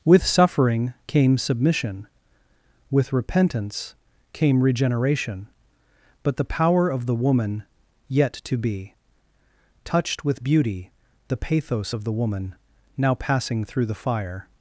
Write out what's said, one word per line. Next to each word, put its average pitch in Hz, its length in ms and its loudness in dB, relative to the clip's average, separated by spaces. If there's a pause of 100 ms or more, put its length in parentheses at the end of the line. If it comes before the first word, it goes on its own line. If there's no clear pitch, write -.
With 180 220 6
suffering 123 680 2 (120)
came 131 320 4
submission, 117 680 -2 (840)
with 135 240 0
repentance 127 840 -2 (380)
came 135 280 2
regeneration, 123 840 0 (760)
but 143 140 -2
the - 60 -2
power 175 460 0
of 127 160 -4
the 123 80 -2
woman 117 500 0 (440)
yet 131 260 0 (120)
to 131 120 -4
be, 104 380 -6 (920)
touched - 400 -2
with 139 180 -2
beauty 120 520 0 (340)
the - 80 -2
pathos 120 600 -4
of 107 100 -6
the 113 80 -4
woman 104 440 -4 (400)
now 131 200 0
passing 120 500 -2
through 120 220 -2
the 107 80 -4
fire. 98 520 -6 (140)